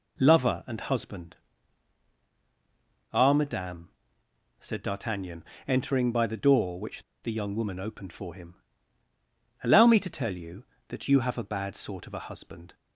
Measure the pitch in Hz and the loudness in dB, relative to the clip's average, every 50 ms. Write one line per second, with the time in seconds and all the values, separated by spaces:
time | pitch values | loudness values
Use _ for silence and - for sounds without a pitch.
0 | _ _ _ - 131 143 160 147 127 117 87 87 - - 117 104 - - 143 117 | _ _ _ 4 6 6 6 6 4 0 -2 -2 -6 -8 -8 -8 -2 -2 -2 -2
1 | - - 104 90 85 85 - _ _ _ _ _ _ _ _ _ _ _ _ _ | -2 -8 -10 -10 -10 -14 -18 _ _ _ _ _ _ _ _ _ _ _ _ _
2 | _ _ _ _ _ _ _ _ _ _ _ _ _ _ _ _ _ _ _ _ | _ _ _ _ _ _ _ _ _ _ _ _ _ _ _ _ _ _ _ _
3 | _ _ - 113 127 139 143 147 151 139 - 98 90 90 90 85 85 - _ _ | _ _ 2 4 6 6 6 4 2 0 -2 -4 -4 -6 -8 -10 -14 -18 _ _
4 | _ _ _ _ _ _ _ _ _ _ _ _ - - 120 101 - - 98 - | _ _ _ _ _ _ _ _ _ _ _ _ -8 -6 -6 -4 -2 -4 -4 -2
5 | - 117 107 101 95 87 85 82 - - - - - - 131 131 131 - 139 131 | -2 -4 -2 -2 -4 -6 -8 -10 -12 -16 -20 -16 -2 0 0 0 0 0 0 2
6 | 123 123 110 120 117 107 110 101 - 143 139 120 95 90 87 90 104 117 - - | 2 2 2 2 0 0 -2 2 4 4 4 6 4 -2 -4 -6 -8 -8 -8 -12
7 | - _ _ _ _ 117 110 107 104 101 101 110 113 104 92 92 98 107 - - | -18 _ _ _ _ -6 -4 -2 -4 -2 -2 -2 -2 -4 -4 -4 -6 -6 -8 -8
8 | 98 87 - - 104 87 82 95 85 87 87 _ _ _ _ _ _ _ _ _ | -14 -12 -10 -8 -10 -8 -8 -10 -14 -16 -16 _ _ _ _ _ _ _ _ _
9 | _ _ _ _ _ _ _ _ _ _ _ _ - 120 139 190 233 240 233 220 | _ _ _ _ _ _ _ _ _ _ _ _ 0 4 6 6 8 6 6 4
10 | - 175 - - 131 110 92 90 85 82 85 - - _ _ _ _ _ - - | 2 -2 -6 -4 -4 -4 -4 -6 -8 -10 -10 -12 -14 _ _ _ _ _ -10 -8
11 | - - 139 135 117 127 - - 110 - 107 98 98 98 95 - - - 98 92 | 2 4 4 4 4 0 -4 -4 -6 -4 -4 -4 -4 -4 -6 -6 -8 -6 -8 -8
12 | - - 101 92 - - 98 - - _ 90 85 87 87 - _ _ _ _ | -8 -8 -8 -8 -8 -8 -10 -12 -12 _ -14 -14 -14 -18 -20 _ _ _ _